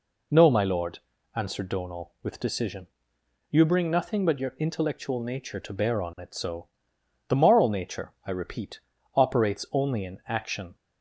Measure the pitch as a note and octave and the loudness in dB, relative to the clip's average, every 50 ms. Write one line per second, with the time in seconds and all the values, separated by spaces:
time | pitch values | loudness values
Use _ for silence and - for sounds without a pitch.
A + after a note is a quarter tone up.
0 | _ _ _ _ _ _ D3 D#3 E3+ D#3 B2 G#2+ G2 F#2+ F#2 F2 F2 E2+ - - | _ _ _ _ _ _ 6 8 8 8 8 4 2 2 0 0 -2 -4 -8 -12
1 | _ _ _ _ _ _ _ A#2 G#2+ G2 - - G2 F#2 - F#2 F2+ F2+ F2 F2 | _ _ _ _ _ _ _ -6 -6 -4 -6 -8 -6 -4 -4 -4 -4 -6 -8 -10
2 | E2+ _ _ _ - G#2+ - - - A#2 - - A#2+ G2 F#2+ G2 F#2 _ _ _ | -12 _ _ _ -8 -8 -6 -4 -6 -6 -4 -4 -4 -4 -6 -10 -14 _ _ _
3 | _ _ _ _ _ _ _ _ _ _ - D3+ D#3+ D#3 F3+ F3+ F3 E3 D#3+ E3+ | _ _ _ _ _ _ _ _ _ _ 4 4 4 4 4 0 0 0 0 -2
4 | - - A3 G#3 F#3+ E3+ D3 C3 C3 B2+ - - D#3 D#3+ - - D#3 D3+ C#3+ _ | -2 -2 -4 0 2 0 0 0 -4 -6 -4 -2 -4 -4 -2 -2 -2 -2 -2 _
5 | - - B2+ B2 A#2 A#2+ B2+ C3+ - - - F#2+ - - G2+ F#2+ G#2 A#2 A#2+ G#2 | -6 -6 -4 -4 -4 -6 -6 -8 -8 -8 -10 -10 -8 -8 -4 -2 0 0 0 0
6 | F2+ E2+ F2 - F2+ - - - - F2+ E2+ E2+ - _ _ _ _ _ _ _ | -2 -4 -8 -12 -16 -14 -10 -8 -6 -6 -6 -8 -12 _ _ _ _ _ _ _
7 | _ _ _ _ _ _ C#3 C3+ D3+ F#3 A#3 A#3 D#3 A2 G#2 F#2+ F2 - - - | _ _ _ _ _ _ 2 4 6 6 6 6 4 4 0 -2 -4 -6 -8 -10
8 | - - _ _ _ - F#2 F#2 F2 - - A#2+ G2+ - - - _ _ _ _ | -10 -10 _ _ _ -6 -4 -4 -6 -6 -8 -10 -10 -10 -12 -20 _ _ _ _
9 | _ _ _ C3+ C3 B2+ - B2 A2 G#2 G2+ - - _ - C3+ C#3 C#3+ C3 G#2+ | _ _ _ 2 2 4 4 2 2 2 0 -4 -8 _ -2 -2 -2 0 -2 -4
10 | F#2+ F#2 F#2+ - _ - A#2 A2 - - - - F#2 F2 G2 _ _ _ _ _ | -6 -8 -12 -14 _ -6 -6 -6 -4 -6 -8 -8 -8 -12 -14 _ _ _ _ _